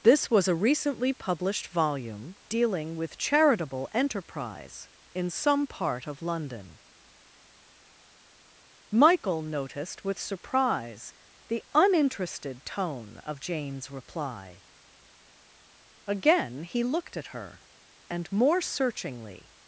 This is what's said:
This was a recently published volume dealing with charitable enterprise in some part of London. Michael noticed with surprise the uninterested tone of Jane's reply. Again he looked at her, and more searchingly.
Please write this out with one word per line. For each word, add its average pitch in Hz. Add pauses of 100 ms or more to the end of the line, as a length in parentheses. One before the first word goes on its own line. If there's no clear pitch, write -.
This 269
was 202
a 180
recently 254
published 185
volume 143 (160)
dealing 196
with 160
charitable 175
enterprise 135 (240)
in 180
some 285
part 131
of 147
London. 127 (2000)
Michael 220
noticed 151
with 196
surprise 180 (360)
the 233 (120)
uninterested 285
tone 123 (100)
of 143
Jane's 143
reply. 120 (1400)
Again 175
he 233
looked 254
at -
her, 98 (440)
and 175
more 277
searchingly. 117 (140)